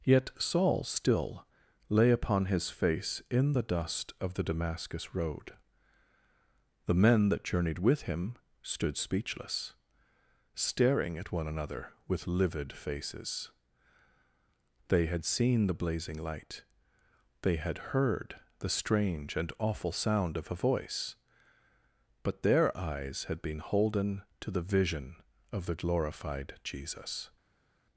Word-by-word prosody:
Yet 130 0 +6
Saul - - +3
still - - +1 0.4
lay 110 +3 +7
upon 105 -5 +3
his 90 -3 +1
face - - 0
in 135 +4 +4
the 130 -3 +3
dust 85 -6 -2
of 90 -1 -3
the 95 - -1
Damascus 80 0 -4
road. 80 -3 -4 1.3
The 90 - +3
men 105 +3 +7
that 100 - +1
journeyed 85 -2 0
with 125 +11 +4
him 95 +10 -4 0.2
stood - - -2
speechless, - - -2 0.8
staring 125 - +3
at 90 - -9
one 80 -3 -2
another 75 -1 -6 0.2
with - - -2
livid 85 -6 0
faces. 70 0 -5 1.4
They 85 -2 +5
had 85 -1 -3
seen 120 +2 +4
the 90 - +1
blazing 80 -2 -3
light, 80 -1 -8 0.8
they 90 -3 +3
had 75 - -3
heard 135 -4 0 0.2
the - - -4
strange 95 -9 +1
and 80 +1 -1
awful 110 -6 -1
sound 100 -5 +1
of 80 - -6
a - - -2
voice, - - 0 1.1
but - - -3
their - - +5
eyes 70 -6 -4
had - - -5
been 75 0 -4
holden 100 +2 +1 0.2
to - - -6
the 90 -3 -1
vision 85 -7 0 0.3
of 95 -4 -4
the 85 - -2
glorified 75 -5 -3
Jesus. 70 0 -6
90 Hz, 125 wpm, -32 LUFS, 80-105 Hz, 1.4 s, lay